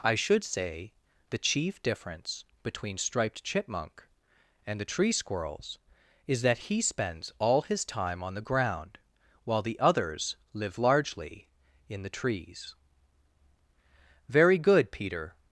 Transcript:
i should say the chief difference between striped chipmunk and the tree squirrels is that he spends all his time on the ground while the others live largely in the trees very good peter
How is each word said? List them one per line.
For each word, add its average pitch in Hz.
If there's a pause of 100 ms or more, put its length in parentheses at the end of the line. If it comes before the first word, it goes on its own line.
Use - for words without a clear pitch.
i 113
should 208
say 90 (380)
the 143
chief -
difference - (180)
between 104
striped -
chipmunk 90 (580)
and 104
the 104
tree 214
squirrels 82 (480)
is 127
that 120
he 214
spends 90
all 123
his -
time 90
on 92
the 104
ground 110 (440)
while 110
the 110
others 107 (180)
live 104
largely 123 (400)
in 98
the 95
trees - (1500)
very 170
good 170
peter 87 (180)